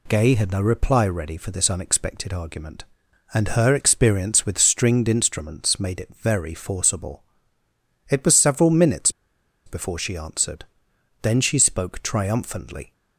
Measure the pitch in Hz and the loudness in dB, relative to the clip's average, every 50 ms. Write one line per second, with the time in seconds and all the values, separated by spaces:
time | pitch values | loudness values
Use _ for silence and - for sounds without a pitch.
0 | _ - - 107 113 127 135 110 110 92 98 98 98 107 117 - - - 135 123 | _ -2 0 2 4 4 4 2 0 0 -2 0 0 0 2 0 0 2 2 2
1 | 107 98 87 85 78 78 80 80 - 104 95 98 - - 98 90 87 - - - | 2 2 -2 -4 -6 -8 -10 -10 -10 -10 -4 -2 0 0 0 -2 -4 -4 -4 -2
2 | - 92 - - - 92 92 87 85 80 - 80 78 78 - - - _ _ _ | -2 -6 -8 -8 -10 -8 -6 -8 -8 -8 -10 -12 -12 -12 -14 -16 -20 _ _ _
3 | _ _ _ _ _ _ - 113 104 101 - 117 113 127 143 139 - - - - | _ _ _ _ _ _ -2 0 0 2 2 4 4 4 2 2 2 0 4 4
4 | 131 113 101 95 90 104 110 - - 107 95 - - - - - 123 120 120 123 | 4 4 4 2 -2 0 -2 0 -2 -2 -2 0 0 0 2 2 2 4 4 4
5 | 117 113 110 117 - - - - 76 78 78 71 - - - - 98 92 92 92 | 2 2 2 2 2 0 -2 -4 -10 -12 -14 -6 -4 -4 -4 -2 -4 -6 -6 -8
6 | 92 - - _ - 113 110 95 80 80 82 - - - 101 90 - - - 82 | -12 -14 -16 _ -2 0 0 0 -2 -6 -12 -10 -8 -8 -4 0 0 0 0 0
7 | - 73 71 - _ _ _ _ _ _ _ _ _ _ _ _ _ _ _ _ | -10 -12 -14 -14 _ _ _ _ _ _ _ _ _ _ _ _ _ _ _ _
8 | _ - 143 139 - 170 - - - 147 135 - 170 165 160 160 165 151 92 - | _ -2 -2 0 2 4 4 4 4 2 4 4 4 4 6 6 4 4 2 0
9 | - - - _ _ _ _ _ _ _ _ _ _ - - - - 98 87 82 | -4 -4 -4 _ _ _ _ _ _ _ _ _ _ -12 -10 -8 -6 -6 -6 -6
10 | - - 95 80 78 80 - - - - 73 - - _ _ _ _ _ _ _ | -6 -8 -8 -8 -10 -10 -4 -4 -4 -4 -4 -14 -16 _ _ _ _ _ _ _
11 | _ _ _ _ - 110 113 131 131 - - 104 - - - - 92 87 - - | _ _ _ _ -2 0 2 2 0 0 2 2 2 2 2 -2 -6 -6 -8 -10
12 | - - - 107 98 95 110 123 120 - - 95 - - 87 80 67 _ _ _ | -8 -4 -2 -2 0 0 -2 -4 -4 -6 -10 -12 -12 -12 -14 -14 -14 _ _ _
13 | _ _ _ | _ _ _